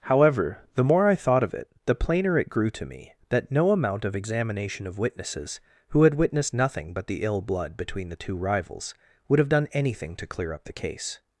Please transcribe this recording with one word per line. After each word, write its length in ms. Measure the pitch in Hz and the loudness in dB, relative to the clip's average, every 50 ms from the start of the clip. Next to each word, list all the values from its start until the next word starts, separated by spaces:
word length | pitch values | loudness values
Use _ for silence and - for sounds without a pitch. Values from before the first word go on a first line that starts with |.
However, 600 | - - 131 135 151 156 143 113 82 73 - - - _ _ | 2 4 6 6 8 6 6 2 -2 -2 -4 -10 -18 _ _
the 100 | - 127 | 0 4
more 240 | 135 156 180 202 | 4 6 6 6
I 80 | 208 196 | 4 4
thought 280 | - - 135 127 131 123 | 2 2 4 4 4 4
of 100 | 85 - | 0 -4
it, 140 | - - _ _ _ _ | -10 -10 _ _ _ _
the 100 | - - | 0 0
plainer 420 | - - - 165 180 190 190 175 147 | 2 2 0 2 0 2 2 2 0
it 100 | - - | 0 0
grew 220 | - 113 107 110 | 0 0 0 0
to 160 | - - - | -2 -6 -12
me 260 | 67 65 64 - - _ _ _ _ | -12 -12 -16 -20 -20 _ _ _ _
that 220 | 123 123 - - | -2 -2 -2 0
no 200 | 135 147 170 190 | 0 2 4 4
amount 320 | 214 190 139 101 98 104 - | 4 2 2 -2 -2 -2 -4
of 120 | 101 95 | -4 -4
examination 720 | 101 95 110 110 117 117 113 104 101 101 98 - - 101 | -4 -6 -4 -4 -2 -2 -2 -4 -4 -6 -6 -8 -8 -10
of 100 | 92 90 | -10 -4
witnesses, 640 | 101 107 127 _ - - - - 76 73 73 - - _ _ _ _ _ _ | -2 -4 -2 _ -6 -12 -8 -8 -8 -10 -10 -12 -16 _ _ _ _ _ _
who 140 | - 151 156 | 4 6 6
had 120 | 156 143 | 6 6
witnessed 380 | 147 165 - - 147 143 - - | 4 -2 0 0 -2 -4 -2 0
nothing 400 | 120 127 139 - - 76 80 87 | 0 0 0 -2 -8 -10 -8 -8
but 140 | 95 92 | -8 -6
the 160 | - 98 - 101 | -6 -6 -4 -2
ill 180 | 107 104 98 | -2 -2 -2
blood 360 | 92 110 95 90 85 76 80 | -2 -2 -4 -4 -4 -6 -6
between 320 | - 87 - - 98 92 87 | -8 -8 -6 -6 -8 -8 -8
the 60 | 85 | -10
two 200 | - - - 95 | -10 -8 -8 -6
rivals, 580 | 87 90 95 104 98 85 - - - - - - _ _ _ _ _ _ | -4 -2 0 0 -2 -2 -6 -12 -12 -12 -12 -14 _ _ _ _ _ _
would 120 | _ 135 147 | _ 4 4
have 100 | 147 139 | 4 4
done 180 | 156 147 151 - - | 2 0 0 0 -2
anything 420 | 143 139 135 107 - - 78 85 | -2 -2 -2 -2 -4 -10 -10 -10
to 120 | - - | -12 -12
clear 260 | - - - 90 80 78 | -10 -6 -6 -4 -6 -6
up 100 | 73 _ | -8 _
the 100 | - - | -14 -10
case. 480 | - - 80 - - - - - - _ _ _ _ | -8 -6 -6 -6 -6 -10 -10 -10 -12 _ _ _ _